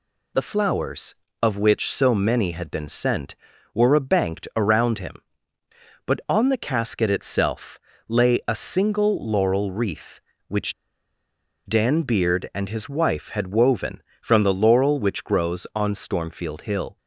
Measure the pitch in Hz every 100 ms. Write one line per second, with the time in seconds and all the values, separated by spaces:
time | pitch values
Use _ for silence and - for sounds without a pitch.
0 | _ _ _ 131 - 208 208 98 73 71
1 | - - _ _ 113 101 107 104 - -
2 | 131 107 101 123 92 82 80 80 76 -
3 | 135 101 69 - _ _ _ 107 123 147
4 | 135 185 92 82 - 113 104 107 120 107
5 | 87 - _ _ _ _ _ _ - _
6 | - 135 - 175 262 269 - 127 113 -
7 | 107 101 - - 78 65 - - _ _
8 | - 117 123 120 - 113 - 180 208 208
9 | 208 208 110 104 95 98 101 95 113 73
10 | - - _ _ _ 101 - - _ _
11 | _ _ _ _ _ _ - 110 113 156
12 | 127 107 87 90 - 98 98 110 - 139
13 | 151 80 - 107 92 104 127 117 65 -
14 | _ _ - 110 98 95 110 120 139 147
15 | 101 - - 95 85 90 - 107 104 101
16 | - 90 82 - 82 76 - 101 73 -